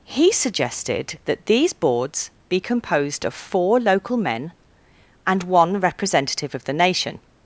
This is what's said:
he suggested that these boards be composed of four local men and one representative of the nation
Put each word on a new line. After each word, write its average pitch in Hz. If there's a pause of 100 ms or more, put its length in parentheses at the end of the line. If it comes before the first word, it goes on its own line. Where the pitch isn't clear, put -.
he 339
suggested -
that -
these 262
boards 131 (180)
be 185
composed 160
of -
four 196
local 208
men 143 (720)
and 190
one 180
representative 160
of 127
the 135
nation 156 (260)